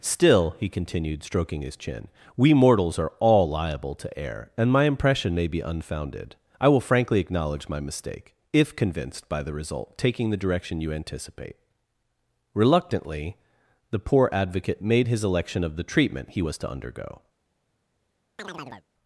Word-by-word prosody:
Still," -, -, +5 dB
he -, -, -2 dB
continued, 80 Hz, -4 st, -5 dB
stroking 75 Hz, -, -4 dB
his 65 Hz, -, -10 dB
chin, -, -, -10 dB, 0.3 s
"we 145 Hz, +5 st, +7 dB
mortals 120 Hz, -, +5 dB
are 80 Hz, -1 st, -3 dB
all 110 Hz, -5 st, +6 dB
liable 75 Hz, -1 st, -5 dB
to -, -, -12 dB
err, -, -, -9 dB
and 115 Hz, +2 st, +3 dB
my 140 Hz, +2 st, +6 dB
impression 135 Hz, -8 st, +2 dB
may 85 Hz, 0 st, 0 dB
be 85 Hz, +1 st, -4 dB
unfounded. 80 Hz, -3 st, -8 dB, 0.2 s
I 135 Hz, -, +6 dB
will 140 Hz, -3 st, +6 dB
frankly 125 Hz, -2 st, +2 dB
acknowledge 80 Hz, -6 st, -4 dB
my 75 Hz, -, -5 dB
mistake 70 Hz, 0 st, -10 dB, 0.2 s
if 150 Hz, -1 st, +3 dB
convinced 95 Hz, -9 st, -5 dB
by 75 Hz, -1 st, -4 dB
the 80 Hz, -, -8 dB
result 75 Hz, +1 st, -9 dB
taking 120 Hz, -3 st, 0 dB
the 105 Hz, -3 st, -3 dB
direction 90 Hz, -3 st, -3 dB
you 80 Hz, -1 st, -4 dB
anticipate." 75 Hz, 0 st, -10 dB, 1.0 s
Reluctantly 105 Hz, -, +1 dB, 0.5 s
the 110 Hz, -, -2 dB
poor 130 Hz, +4 st, +4 dB
advocate 95 Hz, -1 st, -3 dB
made 115 Hz, +4 st, +3 dB
his 115 Hz, -2 st, -1 dB
election 90 Hz, -2 st, -1 dB
of 80 Hz, -2 st, -6 dB
the 85 Hz, -, -6 dB
treatment -, -, 0 dB
he -, -, -4 dB
was -, -, -3 dB
to -, -, -7 dB
undergo. -, -, -12 dB
90 Hz, 155 wpm, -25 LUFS, 80-120 Hz, 1.0 s, we